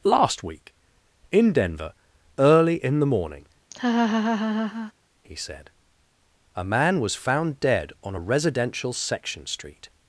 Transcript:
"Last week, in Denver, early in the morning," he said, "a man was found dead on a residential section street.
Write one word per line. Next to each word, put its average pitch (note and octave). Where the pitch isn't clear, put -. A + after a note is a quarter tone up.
"Last G3
week, -
in G#3+
Denver, E2
early D#3+
in C#3
the C#3+
morning," E2
he D#2
said, D2
"a F2+
man D3
was G#2
found D3
dead G#2+
on F#2+
a E2+
residential B2
section -
street. -